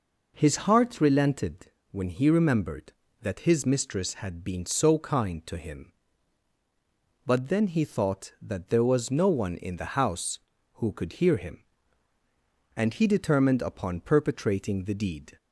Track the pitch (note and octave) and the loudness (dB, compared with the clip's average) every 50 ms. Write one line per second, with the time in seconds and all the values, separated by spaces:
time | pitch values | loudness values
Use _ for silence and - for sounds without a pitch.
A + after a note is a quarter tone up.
0 | _ _ _ _ _ _ _ - D3+ D3 - - - F#3+ G#3+ A#3 B3 A#3+ - - | _ _ _ _ _ _ _ 2 2 2 2 2 2 4 4 4 4 2 0 2
1 | D3+ C#3 C#3 C#3+ C#3+ C#3+ C#3 - - F2 D2+ - - - _ _ _ _ - F#2+ | 4 4 4 4 4 2 0 0 -4 -6 -6 -10 -20 -20 _ _ _ _ -6 -6
2 | F#2 F#2 E2 F2 C3+ D3+ E3 E3 E3+ D#3 B2 G#2+ F2+ E2+ D2+ C#2+ _ - _ _ | -6 -6 -2 2 4 4 4 4 4 4 2 2 0 -2 -8 -10 _ -18 _ _
3 | _ _ _ _ - G2+ F#2+ - - E3 E3+ D3 C3 B2+ C#3 C3+ - - - G2 | _ _ _ _ -6 -6 -6 -2 2 2 2 2 2 0 0 0 -2 -4 -4 -4
4 | F2+ - - - - G2 F2 E2+ F2+ G2 F#2 F2+ F2 - - - - D#3 D#3+ D#3 | -4 -4 -8 -8 -10 -10 -10 -8 -8 -6 -6 -6 -6 -6 -2 2 4 4 4 2
5 | - - D3+ C3 A2 F#2 E2+ D#2+ - - G2+ F2 D#2 E2+ D2+ C#2 D2 _ _ _ | 0 -2 -2 0 0 -2 -4 -8 -8 -10 -12 -10 -10 -10 -12 -14 -16 _ _ _
6 | _ _ _ _ _ _ _ _ _ _ _ _ _ _ _ _ _ _ _ _ | _ _ _ _ _ _ _ _ _ _ _ _ _ _ _ _ _ _ _ _
7 | _ _ _ _ _ B2 B2 B2+ B2+ C3+ F#3 G3+ A3 F#3 D#3+ E3 D3+ - - - | _ _ _ _ _ 0 0 0 2 0 0 0 0 0 0 -2 -2 -2 -2 -2
8 | G#2 G2 G2 - - - _ _ - G#2+ G2+ F#2 F2+ _ A2+ A#2 A#2 B2+ B2+ B2+ | 0 0 -2 -4 -10 -20 _ _ -10 -8 -8 -8 -4 _ 2 2 4 4 2 0
9 | A#2 - B2+ D3+ F#3 G3+ F3 B2 G2+ F2+ F2 - - F#2 F2+ E2 E2+ - - C3+ | 0 -2 0 2 2 2 2 0 -2 -4 -4 -6 -6 -8 -8 -8 -8 -4 -2 0
10 | C3+ G#2+ E2+ - - - - - _ _ _ _ _ _ _ - A#2 G#2+ - - | 0 0 -2 -6 -8 -10 -10 -10 _ _ _ _ _ _ _ -4 -4 -4 -2 -4
11 | F#2 E2 - - E3+ F3+ D3+ G2 F2 D#2+ - - _ _ _ _ _ _ _ _ | -8 -8 -2 0 2 2 2 2 -2 -10 -14 -14 _ _ _ _ _ _ _ _
12 | _ _ _ _ _ _ _ _ _ _ _ _ _ _ _ - A2+ A2+ - - | _ _ _ _ _ _ _ _ _ _ _ _ _ _ _ -2 -2 -2 2 2
13 | A3 G3+ G#3 F#3 - - D3+ C#3 C3+ C3+ C3 A#2+ - - - - - F#2 F2+ F2 | 2 2 2 0 2 2 2 4 4 4 2 2 -2 -6 -6 -6 -6 -6 -6 -6
14 | _ - D3 D3 C#3+ - - - - A2+ G2 G2 - - G2+ F#2+ F2+ G2 G2+ G#2 | _ 2 2 2 2 0 -6 -2 -2 -2 -2 0 -2 -4 -4 -4 -2 -4 -4 -2
15 | G#2+ F#2 D#2+ C#2+ C#2+ - - _ _ _ | -2 -4 -4 -6 -12 -20 -20 _ _ _